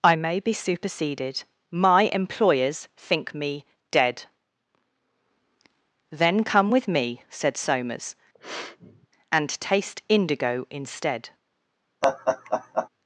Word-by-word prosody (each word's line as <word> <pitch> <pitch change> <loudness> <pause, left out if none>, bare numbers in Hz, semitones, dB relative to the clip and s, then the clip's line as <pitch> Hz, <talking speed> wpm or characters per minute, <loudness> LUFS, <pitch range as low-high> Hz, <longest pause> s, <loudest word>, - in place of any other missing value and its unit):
I 170 -1 +9
may 165 +3 -1
be 225 +3 -1
superseded, 155 -9 -4 0.3
my 185 +3 +6
employers 180 - +1
think 165 -4 -2
me 145 -1 -5 0.2
dead!" 125 -1 +3 1.9
"Then 170 +7 +3
come 205 0 +4
with 255 -1 +3
me," 125 -9 -1
said - - -2
SOMERS, 125 -3 -2 1.1
"and 155 -2 +2
taste 195 0 -1
indigo 145 - +1
instead." 140 -1 -6
165 Hz, 85 wpm, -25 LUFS, 140-195 Hz, 1.9 s, I